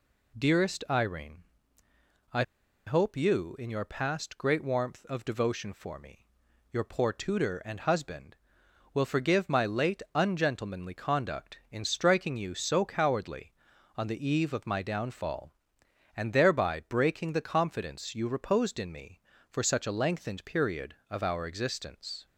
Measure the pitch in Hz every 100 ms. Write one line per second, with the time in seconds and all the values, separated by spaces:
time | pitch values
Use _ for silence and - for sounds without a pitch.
0 | _ _ _ 117 139 165 185 - - 131
1 | 110 85 73 80 _ _ _ _ _ _
2 | _ _ _ 120 123 _ _ _ - 156
3 | 202 131 175 139 85 - 120 107 104 -
4 | 135 156 - - 135 151 135 127 123 -
5 | - 135 - 113 117 117 104 92 95 71
6 | 71 - _ _ _ _ _ 117 113 -
7 | 120 - - 202 120 90 110 107 - 170
8 | 139 76 65 - _ _ _ _ _ 139
9 | 135 135 131 190 185 135 110 110 156 202
10 | - 151 196 175 160 117 101 92 90 90
11 | - 143 101 69 - - _ 107 107 -
12 | 175 185 175 123 95 87 - 160 196 -
13 | 156 120 85 71 76 _ _ _ _ -
14 | 110 113 139 151 160 120 - 98 95 104
15 | 123 - 85 67 - _ _ _ _ _
16 | _ - 110 123 175 143 90 80 - 120
17 | 147 - 165 156 - 160 170 - - 69
18 | - 110 117 127 - 202 233 - 90 76
19 | 71 - _ _ _ - - 123 113 104
20 | 143 175 - 95 - 170 127 80 69 -
21 | _ 104 98 87 85 87 127 - 76 67
22 | - - -